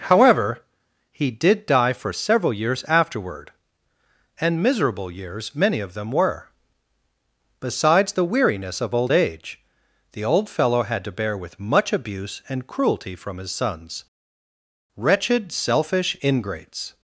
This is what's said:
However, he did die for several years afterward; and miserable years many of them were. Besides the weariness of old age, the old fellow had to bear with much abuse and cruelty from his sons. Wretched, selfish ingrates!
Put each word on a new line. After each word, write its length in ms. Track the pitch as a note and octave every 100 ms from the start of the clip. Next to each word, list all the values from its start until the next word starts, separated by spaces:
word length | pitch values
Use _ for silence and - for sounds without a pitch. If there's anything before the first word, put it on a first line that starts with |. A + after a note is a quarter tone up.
However, 580 | - F#3 B3+ D3 G#2 A#2 _ _ _ _ _
he 180 | _ C#3
did 340 | A2+ E3 G3+
die 280 | - C3+ B2
for 180 | B2+ G2+
several 400 | - - A3 E3+
years 320 | G#2 A2+ B2+
afterward; 640 | - D#3+ D#3+ A2 F#2 D2 D2+ _ _ _ _ _ _ _ _ -
and 220 | E3 E3
miserable 500 | G#3+ B3 C#3 G2+ F#2
years 420 | F2+ F#2 G2+ -
many 240 | C#3 G3+ C#3
of 140 | G2
them 180 | G2 G#2
were. 380 | C#3 F3+ D#2+ - _ _ _ _ _ _ _ _ _ _ _
Besides 540 | C3 - D#3 F3 G3+
the 120 | -
weariness 560 | F3 A#3+ A#3+ G2+ F#2+ -
of 120 | A2+
old 200 | A#2+ B2
age, 500 | D#3+ C3 D#2+ - - _ _ _ _ _
the 100 | -
old 260 | A2 E3 G#3+
fellow 340 | - B2+ A#2+
had 200 | G#2 A2
to 60 | F#2+
bear 260 | F2+ A2 G2+
with 220 | F2 -
much 320 | G#2 D#3+ -
abuse 500 | G3 A#2 G2 G2+ - -
and 200 | C3 B2
cruelty 480 | - C4+ A2+ -
from 220 | F2+ - F#2
his 140 | F#2+
sons. 540 | - A#2 E2 E2 - _ _ _ _ _ _ _ _ _
Wretched, 560 | - A#2+ G3+ - A#3+ F#3+
selfish 680 | - - B2 D3+ F#3 F3+ -
ingrates! 680 | C#3 C3+ G2+ E2 E2 - - _ _